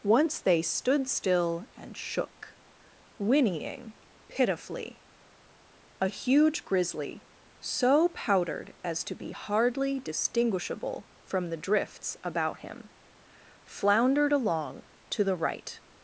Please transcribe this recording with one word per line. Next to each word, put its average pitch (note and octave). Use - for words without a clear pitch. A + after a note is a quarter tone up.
Once B3
they E3+
stood C4+
still F3
and -
shook, -
whinnying G3+
pitifully. -
A F#3+
huge D4
grizzly, F3
so C#4+
powdered F#3
as E3
to -
be -
hardly A#3+
distinguishable G3+
from F3+
the E3
drifts -
about E3
him, -
floundered C4
along E3
to -
the F#3
right. -